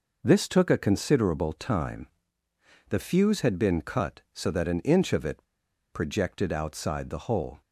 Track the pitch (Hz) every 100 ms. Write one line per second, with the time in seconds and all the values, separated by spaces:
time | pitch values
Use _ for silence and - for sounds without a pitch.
0 | _ _ 110 202 - 185 180 135 107 98
1 | - 143 101 76 80 - - 90 67 55
2 | 65 _ _ _ _ _ _ _ _ 175
3 | - 175 202 208 131 90 101 85 - 127
4 | 85 - _ - - 87 82 87 127 180
5 | 170 78 76 67 _ _ _ _ _ -
6 | 78 - 90 - 90 80 78 - - 73
7 | 67 78 - 107 65 67 _